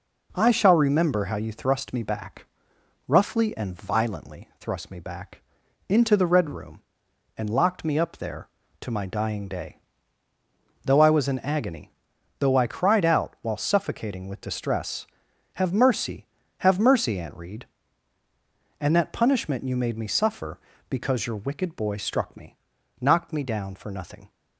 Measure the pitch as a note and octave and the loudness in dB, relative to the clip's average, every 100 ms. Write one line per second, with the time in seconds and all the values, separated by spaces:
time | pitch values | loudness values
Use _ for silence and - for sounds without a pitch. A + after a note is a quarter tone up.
0 | _ _ _ - A#3 - G3+ E3+ C#3+ D3 | _ _ _ 0 2 6 6 6 4 4
1 | E3+ A2 G2 G#2+ A2 G#2+ C3 C3+ - B2 | 2 0 -2 -2 -4 -2 0 0 -2 -4
2 | G#2+ G2+ G2 - - _ _ _ _ _ | -2 -4 -6 -16 -20 _ _ _ _ _
3 | - D3+ G3 A3 A3 A#2 G2+ F2+ - G#2+ | 2 4 4 0 0 0 -4 -4 -2 0
4 | A#2 F#2+ - D#2 - _ - F#2 - F#2 | 0 -4 -10 -16 -18 _ -6 -6 -6 -12
5 | E2+ F2+ G2 - _ _ _ _ - G#3+ | -10 -10 -12 -18 _ _ _ _ 0 2
6 | A#3 G3+ F3 F3+ D3+ F#2 D#2+ D#2 _ _ | 4 4 6 4 2 -6 -12 -16 _ _
7 | _ _ _ - G#2+ A#2 F3+ F3+ D#3+ D3 | _ _ _ -6 -2 2 0 0 -2 0
8 | E3 - F#2+ D2+ - _ _ _ - A2+ | -2 -4 -8 -8 -14 _ _ _ -6 -4
9 | F#2+ G#2+ A2 G#2 G2 F#2 D#2+ - _ _ | -2 -2 -2 -2 -6 -6 -8 -14 _ _
10 | _ _ _ _ _ _ _ _ - C#3+ | _ _ _ _ _ _ _ _ 2 6
11 | D#3 D#3 C3 C3 C#3 D3+ G#2 D#2+ - _ | 6 4 0 -4 -2 -4 -4 -10 -14 _
12 | _ _ _ _ C#3 C3 B2 - F#3+ G#3+ | _ _ _ _ 2 2 0 0 2 4
13 | E3 C#3+ E2+ _ A2+ G#2+ - G3+ - - | 4 2 0 _ -6 -4 0 0 0 -6
14 | A2 F#2 F#2 G2 G2 - - G#2 - - | -6 -6 -8 -8 -8 -8 -2 -2 -2 -12
15 | - _ _ _ _ - F3+ G3 B3+ - | -14 _ _ _ _ -4 -2 4 4 2
16 | - F2 _ _ _ _ F#3 F#3 A#3 C4+ | -6 -10 _ _ _ _ 2 4 4 4
17 | - F#2+ D#2+ E2+ F2 A2 - _ _ _ | 2 -4 -4 -8 -12 -12 -14 _ _ _
18 | _ _ _ _ _ _ _ _ D3 E3+ | _ _ _ _ _ _ _ _ 2 2
19 | D#3 - B3 C#4 - C3 C3 B2+ A#2+ A2 | 0 0 2 2 -2 -4 -2 -2 -2 -2
20 | A2 - G#3+ - D#2 - _ _ _ C3 | -4 0 -2 -2 -10 -10 _ _ _ -4
21 | - B2 B2 G#2+ A#2 D3 F3+ - G#2+ G2+ | -2 -2 -2 -4 -6 -4 -6 -2 -4 -4
22 | - B2+ - - - _ _ _ _ _ | -4 -2 -4 -8 -20 _ _ _ _ _
23 | B2+ E3+ - D3+ B2 G#2+ G2 G2 G#2+ G2 | 2 2 2 -6 -2 -4 -4 -8 -8 -8
24 | F2 G2+ G2+ _ _ | -8 -14 -18 _ _